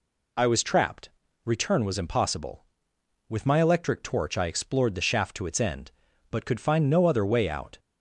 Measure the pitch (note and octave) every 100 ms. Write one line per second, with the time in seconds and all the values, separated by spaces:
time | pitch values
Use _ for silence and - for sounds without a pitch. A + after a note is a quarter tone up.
0 | _ _ _ - B2 A#2 - F3+ G2 -
1 | - _ _ _ - A#2 - F#3 G2+ F#2+
2 | E2+ B2+ G2+ D#2+ C2 - _ _ _ _
3 | _ _ _ A2 C#3 D3+ E3 F3 - B2
4 | - A#2+ D2+ - F2 - - C3 B2 F#2
5 | - A2+ F#2+ - F2 - A2 C2+ - _
6 | _ _ _ A2+ - A#2+ - D#3+ C#3+ E3
7 | F3 B2 G2 A#2+ F#2 D2 - - _ _